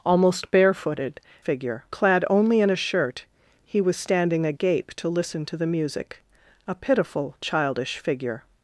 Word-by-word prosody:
Almost 180 +1 +3
barefooted, 165 -9 +2 0.2
figure 125 -2 -4
clad 190 -3 +3
only 215 +3 +5
in 200 -1 +4
a 190 - +2
shirt, - - -1 0.4
he 210 - 0
was 180 -2 +1
standing 175 -4 +1
agape 160 +4 -1
to 170 - -5
listen 170 -2 -3
to 165 - -7
the 165 0 -2
music 160 -4 -4 0.5
a 185 - -3
pitiful 185 - -1
childish 135 -6 -1
figure. 125 -4 -4
170 Hz, 145 wpm, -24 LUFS, 150-185 Hz, 0.5 s, only